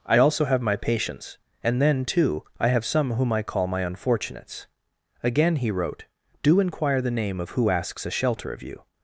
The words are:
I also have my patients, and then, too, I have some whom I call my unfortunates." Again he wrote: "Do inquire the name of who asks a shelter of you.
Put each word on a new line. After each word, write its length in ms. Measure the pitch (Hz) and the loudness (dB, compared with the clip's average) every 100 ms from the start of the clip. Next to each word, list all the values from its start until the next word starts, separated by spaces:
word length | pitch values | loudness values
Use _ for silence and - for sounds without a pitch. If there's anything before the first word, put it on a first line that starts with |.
I 140 | - 117 | 4 4
also 280 | 139 - 135 | 4 4 0
have 160 | 131 | 2
my 140 | 117 101 | 0 0
patients, 640 | - 117 - 73 - - _ _ | 0 -2 -4 -8 -16 -20 _ _
and 200 | 117 123 | -2 2
then, 240 | 147 135 131 | 2 2 0
too, 380 | 175 139 78 _ _ | 2 2 0 _ _
I 100 | 123 | 0
have 160 | 127 - | 0 0
some 280 | 156 135 | 0 0
whom 200 | 117 123 | 0 0
I 80 | 110 | 0
call 260 | 104 104 92 | -2 -2 0
my 140 | 92 | 0
unfortunates." 840 | 90 90 127 117 - 60 - - - _ _ _ _ _ | -2 -2 0 0 -2 -12 -14 -18 -18 _ _ _ _ _
Again 360 | 123 120 165 156 | -2 2 2 2
he 140 | 117 | 0
wrote: 340 | 92 82 - - _ _ _ | 0 -2 -6 -18 _ _ _
"Do 180 | 143 185 | 4 4
inquire 420 | 185 - 147 135 | 2 -2 -2 0
the 100 | 123 | 0
name 280 | 117 104 92 | -2 -2 -4
of 120 | 87 | -4
who 180 | - 110 | 0 2
asks 360 | 90 - - - | 2 -2 -8 -6
a 40 | |
shelter 420 | - 127 113 - | -2 -2 -2 -6
of 100 | 58 | -8
you. 220 | 65 - _ _ | -10 -12 _ _